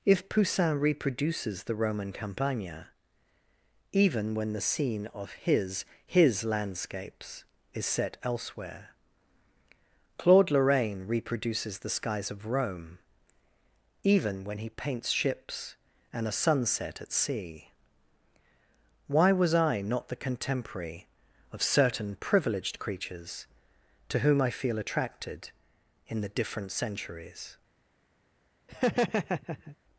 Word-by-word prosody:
If 195 Hz, -1 st, +4 dB
Poussin 180 Hz, -7 st, +3 dB
reproduces 145 Hz, -, -1 dB
the 115 Hz, -, -2 dB
Roman 105 Hz, -2 st, -2 dB
Campagna, 105 Hz, -, -4 dB, 1.0 s
even 120 Hz, -, +3 dB
when 110 Hz, 0 st, -2 dB
the 105 Hz, -1 st, -2 dB
scene 115 Hz, -8 st, 0 dB
of 100 Hz, -1 st, -9 dB
his 95 Hz, -1 st, 0 dB, 0.2 s
his 150 Hz, -, +6 dB
landscapes 105 Hz, -5 st, -5 dB, 0.3 s
is -, -, -3 dB
set -, -, 0 dB
elsewhere, 120 Hz, -2 st, -6 dB, 1.2 s
Claude 185 Hz, +1 st, +8 dB
Lorraine 135 Hz, -9 st, +3 dB
reproduces 115 Hz, -2 st, -3 dB
the -, -, -8 dB
skies 105 Hz, -3 st, -2 dB
of 105 Hz, +1 st, -10 dB
Rome, 95 Hz, -10 st, -3 dB, 1.1 s
even 140 Hz, -, +3 dB
when 105 Hz, +1 st, -6 dB
he 110 Hz, +1 st, -7 dB
paints 120 Hz, +1 st, -3 dB
ships -, -, -2 dB, 0.4 s
and 115 Hz, -1 st, -3 dB
a -, -, -3 dB
sunset 135 Hz, -, +2 dB
at -, -, -13 dB
sea. 80 Hz, -3 st, -1 dB, 1.4 s
Why 160 Hz, +7 st, +6 dB
was 180 Hz, -3 st, +3 dB
I 160 Hz, -10 st, +3 dB
not 115 Hz, +5 st, -3 dB
the 125 Hz, -, -5 dB
contemporary 120 Hz, -10 st, -5 dB, 0.5 s
of -, -, -11 dB
certain 115 Hz, -7 st, +3 dB
privileged 110 Hz, -, +1 dB
creatures 90 Hz, -4 st, -7 dB, 0.6 s
to -, -, +1 dB
whom 145 Hz, -1 st, +5 dB
I 130 Hz, -, +3 dB
feel 120 Hz, -3 st, -2 dB
attracted 105 Hz, -, -4 dB, 0.6 s
in 110 Hz, -1 st, -3 dB
the 100 Hz, -, -4 dB
different 105 Hz, -3 st, -4 dB
centuries? 85 Hz, -5 st, -6 dB
115 Hz, 105 wpm, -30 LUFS, 100-140 Hz, 1.4 s, Claude